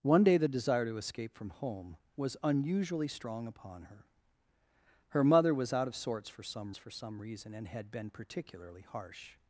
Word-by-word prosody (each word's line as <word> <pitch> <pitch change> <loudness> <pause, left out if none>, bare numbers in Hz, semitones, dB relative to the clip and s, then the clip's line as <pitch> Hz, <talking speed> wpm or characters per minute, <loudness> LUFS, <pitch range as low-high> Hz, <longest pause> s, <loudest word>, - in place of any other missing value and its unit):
One 160 +8 +9
day 190 -3 +9
the 155 -2 +4
desire 120 -3 +1
to 115 -1 -5
escape 115 +2 -7
from 105 -3 -10
home 95 -11 -8 0.2
was 140 -3 -3
unusually 155 +3 +1
strong 115 -4 -7
upon 95 -6 -14
her. 100 +4 -21 1.0
Her 145 - +3
mother 165 +3 +8
was 130 -2 -1
out 130 0 +2
of 125 - -8
sorts 115 -6 -4
for - - -13
some 100 -3 -8
for - - -15
some 110 -4 -10
reason 110 0 -11
and 110 0 -9
had 105 0 -10
been 110 -2 -8
particularly 95 - -11
harsh. - - -12
115 Hz, 185 wpm, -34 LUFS, 105-140 Hz, 1.0 s, One